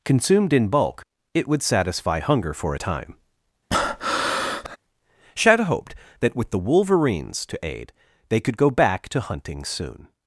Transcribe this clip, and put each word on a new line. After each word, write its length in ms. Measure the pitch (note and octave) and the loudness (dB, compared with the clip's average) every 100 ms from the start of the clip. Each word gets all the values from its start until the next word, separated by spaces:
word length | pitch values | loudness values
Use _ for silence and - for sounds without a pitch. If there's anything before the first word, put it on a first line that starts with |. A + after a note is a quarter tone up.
Consumed 500 | - C3+ - G3 G3 | 4 2 4 2 4
in 140 | C#3 G#2 | 2 4
bulk 360 | C#3+ E2 - - _ _ | 2 0 -4 -20 _ _
it 140 | E3 C#3 | -4 0
would 160 | D3 | -2
satisfy 560 | - A2 F2+ - F2+ D#2+ | 2 0 0 -2 -2 -2
hunger 340 | G#2 C#3+ E2+ | 0 0 0
for 220 | - E2 | -6 -6
a 40 | C#2+ | -4
time. 380 | - D2 - - _ _ _ _ _ - - - - - - - - - - - _ _ _ _ _ - | -6 -6 -8 -20 _ _ _ _ _ -2 -2 -6 -4 -2 -2 -4 -6 -8 -12 -20 _ _ _ _ _ 2
Shadow 280 | A3+ A3+ | 4 4
hoped 320 | G3 A2 - - - _ | 2 -2 -4 -20 -20 _
that 140 | A#2+ | -2
with 160 | A#2+ A#2 | -2 -2
the 80 | G2 | -2
wolverines 840 | F#2 E3+ G3 F#3 C#3+ F2 A1+ - - | 2 2 4 2 2 0 -6 -10 -10
to 120 | - | -8
aid 300 | D#2+ A#1 A#1 _ _ _ _ | -8 -8 -14 _ _ _ _
they 100 | A2 | 0
could 180 | - A#2+ | 0 2
go 140 | C#3+ | 2
back 380 | C3 B2 F#2+ - | 4 2 0 -4
to 120 | C#3 | -6
hunting 440 | - D2 - C#2 | -4 -8 -8 -10
soon. 440 | C#2 - D2 G#1+ D2+ _ | -8 -8 -10 -12 -20 _